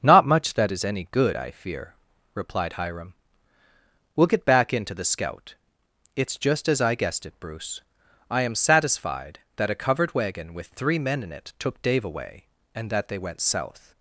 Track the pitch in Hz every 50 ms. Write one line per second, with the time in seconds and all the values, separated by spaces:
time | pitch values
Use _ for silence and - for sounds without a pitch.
0 | - 135 170 190 151 131 151 160 - - - - 107 98 98 90 - 98 104 98
1 | 90 - - 123 135 107 82 64 65 64 - - - 98 80 67 - - _ _
2 | _ _ _ _ _ _ _ 104 92 - - 101 85 82 - - 87 87 85 85
3 | 85 87 - _ _ _ _ _ _ _ _ _ _ _ _ _ _ _ _ _
4 | _ _ _ - 165 170 233 190 _ - 131 127 117 - - 117 101 - 95 82
5 | 90 - - - 95 67 - - _ - - _ _ _ _ _ _ _ _ _
6 | _ _ _ - 131 - - - - 143 151 151 - - 151 127 123 113 120 -
7 | 110 87 - - - - _ _ - 82 78 80 - - - - _ _ _ _
8 | _ _ _ _ _ _ 117 127 127 117 113 - - - 156 160 151 143 - -
9 | - 80 67 67 67 73 - - _ _ _ - 107 104 104 - - 131 135 156
10 | 170 165 - 131 110 98 92 - 80 82 82 85 82 - _ - 127 147 165 165
11 | 139 131 139 139 110 87 76 - _ - _ _ - 135 - - - 127 127 131
12 | 107 90 76 76 64 50 - - _ _ _ _ _ _ _ 113 113 107 110 104
13 | 101 - 104 95 92 90 80 - - - - 92 65 50 - - - - _ _